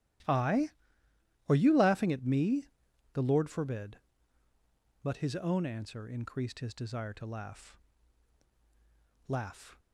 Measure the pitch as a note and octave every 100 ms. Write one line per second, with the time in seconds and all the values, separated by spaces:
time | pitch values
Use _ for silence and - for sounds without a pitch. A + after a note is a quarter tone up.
0 | _ _ - C3 B2 A3 D4+ _ _ _
1 | _ _ _ _ - C#3+ B3 D#4 F#3+ F#3+
2 | G3 C3+ B2+ C3+ F3 C#4 - _ _ _
3 | _ - B2+ D3 D#3 - C#3 A2+ G#2 G#2
4 | _ _ _ _ _ _ _ _ _ _
5 | C#3 C#3 D3 D#3+ F3 F#3 D#3 A2+ A2 A#2
6 | A2 B2 A#2 - B2 - A#2 - A#2 A#2+
7 | A2 G#2 A2 A2+ G2+ - - - _ _
8 | _ _ _ _ _ _ _ _ _ _
9 | _ _ - C3 G2+ - - - _